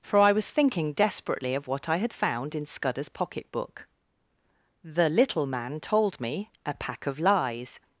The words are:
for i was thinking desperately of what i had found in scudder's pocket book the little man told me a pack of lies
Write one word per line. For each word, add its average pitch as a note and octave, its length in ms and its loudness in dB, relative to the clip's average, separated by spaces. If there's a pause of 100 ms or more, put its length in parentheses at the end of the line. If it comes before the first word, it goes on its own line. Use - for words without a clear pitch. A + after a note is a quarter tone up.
for - 160 0
i G3+ 140 8
was G#3 180 2
thinking F3 440 2
desperately F#3+ 600 -2
of C#3 140 -4
what C3+ 220 -4
i E3 80 0
had A3 160 -4
found D3 420 -2
in D3 100 -4
scudder's C#3 440 -4
pocket - 420 -8
book - 360 -8 (960)
the D#3+ 260 2
little E3+ 360 2
man C3 340 -4
told G#3+ 400 0
me C#3 300 -6 (160)
a D3 80 -4
pack - 320 -8
of C#3 140 -2
lies C#3 600 0 (200)